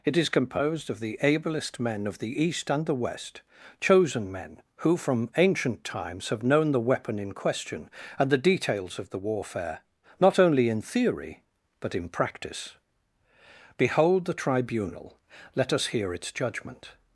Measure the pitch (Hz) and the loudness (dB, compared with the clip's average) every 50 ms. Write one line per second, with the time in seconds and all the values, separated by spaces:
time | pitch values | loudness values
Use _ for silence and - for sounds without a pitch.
0 | _ 147 131 170 151 - - 151 127 127 - - 143 151 165 151 - - 113 101 | _ 2 2 2 0 2 2 0 0 0 -2 -2 -2 -2 -2 -4 -6 -8 -8 -6
1 | 113 110 104 - - 143 151 160 160 175 156 147 - - - - 120 117 110 104 | -6 -6 -4 0 2 2 2 2 -2 -4 -4 -4 -6 -8 -6 -4 -4 -2 -2 -2
2 | 104 104 90 - - 110 139 139 156 175 151 - - - 143 147 160 160 151 127 | -4 -4 -4 -4 -8 -6 -2 0 0 0 -2 -4 -2 -2 -2 0 0 -2 -2 -2
3 | 117 90 - - - - _ - _ _ _ - - - - _ - - 190 190 | -2 -4 -4 -8 -12 -16 _ -18 _ _ _ -20 -20 -20 -12 _ 4 6 6 6
4 | 185 139 - 123 104 95 95 92 85 - 120 - _ _ _ - - 170 175 170 | 6 4 0 -4 -4 -4 -8 -10 -10 -12 -16 -20 _ _ _ 0 2 2 2 2
5 | - - 131 113 120 120 - - 175 196 170 - - 139 107 - _ - - 107 | 0 0 0 0 0 -2 2 4 4 4 4 2 -2 -2 -4 -4 _ -8 -8 -6
6 | 87 85 87 95 - - 127 107 117 123 143 156 156 151 139 123 113 123 131 - | -6 -6 -8 -8 -4 -4 -4 0 2 4 4 4 4 4 2 2 2 2 0 0
7 | - - 110 104 101 98 98 - - 170 135 - - - - 78 76 - - - | 0 -6 -4 -4 -6 -8 -10 -2 -2 -2 -2 -2 -8 -10 -10 -10 -12 -14 -16 -18
8 | - - - - 143 135 147 131 131 185 190 147 - - 117 101 92 90 - - | -18 -16 0 0 4 4 4 4 4 4 2 4 0 -2 -2 -2 -4 -6 -10 -10
9 | 98 - - 98 95 107 110 101 90 - - 101 87 82 78 - _ _ _ _ | -10 -8 -8 -6 -4 -4 -4 -4 -6 -6 -6 -6 -6 -6 -8 -10 _ _ _ _
10 | _ - - _ 180 190 - - 185 175 151 131 120 117 110 110 - - - 247 | _ -20 0 _ 4 6 8 8 6 6 6 6 4 4 2 -2 -4 -2 0 2
11 | 247 196 107 71 71 80 - _ _ _ _ _ _ _ _ _ - - - 98 | 2 2 0 -2 -8 -12 -14 _ _ _ _ _ _ _ _ _ -8 -4 -4 -4
12 | 87 87 - - 139 - - - - - - - - - - _ _ _ _ _ | -6 -6 -2 -2 -2 -2 -2 -10 -12 -12 -12 -12 -14 -14 -18 _ _ _ _ _
13 | _ _ _ _ _ _ _ _ - - - - - - _ - 131 120 - 156 | _ _ _ _ _ _ _ _ -20 -20 -20 -20 -20 -20 _ 0 0 2 4 4
14 | 156 170 185 190 175 180 170 - - 147 131 127 127 120 117 113 101 87 - - | 4 4 4 2 0 -4 -6 -2 0 0 0 0 0 0 -2 -2 -2 -4 -6 -10
15 | - - - _ _ _ - - - - _ 135 127 - 160 - - - - 120 | -16 -18 -20 _ _ _ -20 -20 -20 -6 _ -2 0 0 0 -2 -2 -2 -2 -2
16 | 101 92 90 87 - - - - 135 117 - - - - 123 - - - - _ | -2 -2 -6 -8 -10 -10 -6 -4 -4 -4 -4 -8 -12 -12 -16 -16 -20 -20 -20 _
17 | _ _ _ | _ _ _